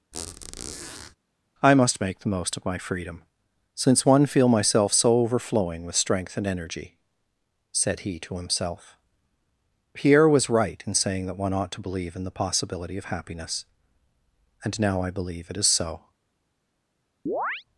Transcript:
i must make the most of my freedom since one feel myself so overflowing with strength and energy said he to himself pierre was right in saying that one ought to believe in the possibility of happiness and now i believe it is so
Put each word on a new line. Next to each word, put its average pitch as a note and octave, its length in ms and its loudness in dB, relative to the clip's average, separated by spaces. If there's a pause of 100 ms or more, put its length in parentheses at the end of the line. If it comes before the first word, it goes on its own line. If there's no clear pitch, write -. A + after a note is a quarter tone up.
(1600)
i C#3 100 8
must B2+ 280 4
make F#2+ 180 -4
the - 100 -4
most F#2 260 -2
of - 100 -14
my F#2 120 -2
freedom F2 460 -8 (500)
since - 320 4
one C#3 220 8
feel C3 200 4
myself G#2+ 460 4
so A#2+ 260 4
overflowing G#2+ 680 -2
with F2 100 -10
strength - 420 -2
and G#2+ 80 -4
energy F2 540 -6 (720)
said - 300 -2
he F2+ 200 -8
to - 160 -10
himself F2 580 -6 (1000)
pierre D3 340 6
was D3 220 4
right G#2+ 360 0
in G2 100 -4
saying F#2+ 320 -2
that F2+ 100 -8
one G2 160 -2
ought F#2+ 180 -2
to - 100 -12
believe F#2 360 -6
in F#2 80 -6
the - 140 -10
possibility F2+ 580 -4
of G2+ 80 -10
happiness E2 600 -8 (1000)
and G#2 160 -6
now G2 200 2
i F2+ 100 -4
believe F2+ 380 -8
it F#2 80 -8
is G2+ 100 0
so - 380 -2 (1700)